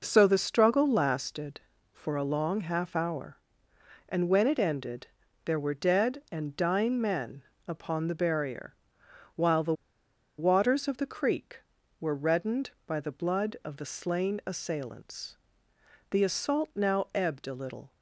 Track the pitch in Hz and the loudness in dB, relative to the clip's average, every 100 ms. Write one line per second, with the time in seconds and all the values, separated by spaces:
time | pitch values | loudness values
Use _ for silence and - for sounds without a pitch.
0 | - 220 196 190 - - 220 277 285 220 | 6 6 8 4 2 4 4 6 2 2
1 | 139 131 - - 147 - _ _ _ _ | 2 0 -4 -8 -10 -12 _ _ _ _
2 | - 147 143 147 156 208 165 175 170 170 | -4 -2 -2 0 0 -2 -2 -4 -2 -2
3 | 170 156 - - _ _ _ _ - - | -2 -4 -10 -16 _ _ _ _ -20 -20
4 | _ 180 175 190 233 302 185 143 123 120 | _ -2 4 4 4 2 0 0 -4 -10
5 | - _ _ _ - 160 147 143 180 185 | -14 _ _ _ -4 -2 -2 0 2 2
6 | 226 277 _ 160 147 139 170 190 226 247 | 0 -4 _ -6 -6 -2 0 2 0 0
7 | 220 170 117 139 _ _ - 160 - 160 | 0 -2 -4 -10 _ _ -12 -10 -4 -2
8 | 165 165 175 156 143 120 - _ _ _ | -2 0 0 0 -2 -6 -12 _ _ _
9 | _ - - - 170 160 160 160 _ _ | _ -20 -16 0 2 2 2 -2 _ _
10 | _ _ _ - 170 185 214 277 - 254 | _ _ _ 0 4 4 4 2 0 -4
11 | 277 - 262 160 _ - _ _ _ _ | -6 -2 0 0 _ -20 _ _ _ _
12 | 160 143 156 170 214 247 269 _ - 156 | -4 -2 2 2 0 -4 -6 _ -6 -4
13 | 147 139 170 190 214 - - 139 143 - | -4 -4 -2 -2 -2 -6 -12 -10 -10 -8
14 | 180 175 190 208 - 180 - 151 123 110 | -4 -2 -2 -4 -6 -8 -6 -6 -6 -12
15 | - - - - _ _ _ _ _ - | -16 -14 -14 -16 _ _ _ _ _ -20
16 | _ 202 190 - - 294 311 208 202 196 | _ 0 0 0 0 0 -2 -2 0 0
17 | - - 180 139 - 127 131 123 135 _ | -2 -2 -2 -4 -10 -8 -8 -10 -16 _